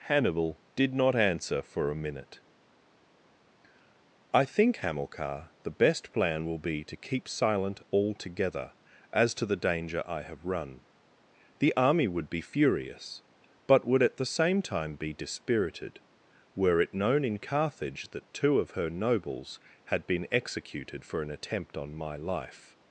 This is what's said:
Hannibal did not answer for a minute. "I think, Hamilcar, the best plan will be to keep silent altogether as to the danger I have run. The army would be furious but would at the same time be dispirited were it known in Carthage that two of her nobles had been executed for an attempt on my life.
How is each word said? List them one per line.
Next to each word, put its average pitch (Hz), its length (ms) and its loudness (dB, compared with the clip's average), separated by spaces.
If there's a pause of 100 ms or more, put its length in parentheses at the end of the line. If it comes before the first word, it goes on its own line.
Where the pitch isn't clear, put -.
Hannibal 82 560 2 (140)
did 131 200 0
not 131 200 4
answer 87 460 2
for 73 300 -2
a 78 100 -4
minute. 73 380 -8 (1900)
"I 131 120 6
think, 220 320 2
Hamilcar, 73 760 -4 (120)
the 80 120 -6
best - 380 2
plan 82 320 0
will 82 120 -4
be 78 280 -4
to - 100 -12
keep - 320 -6
silent 98 540 -2 (100)
altogether 95 840 -2 (360)
as 110 220 2
to - 120 -2
the 98 120 0
danger 82 480 -2
I 80 160 -6
have 78 240 -12
run. 73 400 -6 (720)
The 147 180 2
army 135 320 4
would 85 220 -4
be - 260 -6
furious 82 680 0 (420)
but 135 200 8
would 127 180 4
at - 140 2
the 131 160 -4
same 180 280 2
time 78 360 -4
be 78 180 -6
dispirited - 840 -4 (540)
were 90 240 4
it 85 140 2
known 120 320 2
in 104 140 -2
Carthage 139 720 -4
that - 240 -12
two 143 240 4
of 90 120 0
her 82 200 -2
nobles 85 680 -2 (260)
had 87 200 -2
been 87 260 0
executed - 720 -4
for 82 180 -4
an 73 80 -6
attempt 87 440 -6
on 73 200 -8
my 78 220 -8
life. 80 600 -8 (140)